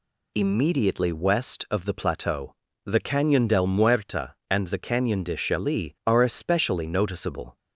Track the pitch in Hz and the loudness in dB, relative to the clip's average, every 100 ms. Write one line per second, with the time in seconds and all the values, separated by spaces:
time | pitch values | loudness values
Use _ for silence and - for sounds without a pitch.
0 | _ _ _ 107 98 104 151 151 101 - | _ _ _ -2 0 2 2 2 0 2
1 | 90 80 92 107 - - - 104 90 - | -2 0 2 2 0 -6 -4 -4 -2 -2
2 | - 80 87 76 67 _ _ _ - 104 | -2 -2 -2 -4 -8 _ _ _ -2 -2
3 | - 139 151 139 113 101 92 95 110 120 | 0 0 2 2 4 2 2 4 4 2
4 | - - 65 _ _ 98 87 95 - 120 | -2 -8 -8 _ _ -2 -2 -4 -2 -2
5 | 127 98 87 80 - 82 113 147 78 _ | 0 -2 -2 -4 -2 -2 -2 -4 -6 _
6 | - 117 123 - - 170 - 90 80 90 | 0 2 2 0 0 0 0 -2 0 0
7 | 101 92 90 69 62 _ _ | 0 -2 -6 -6 -12 _ _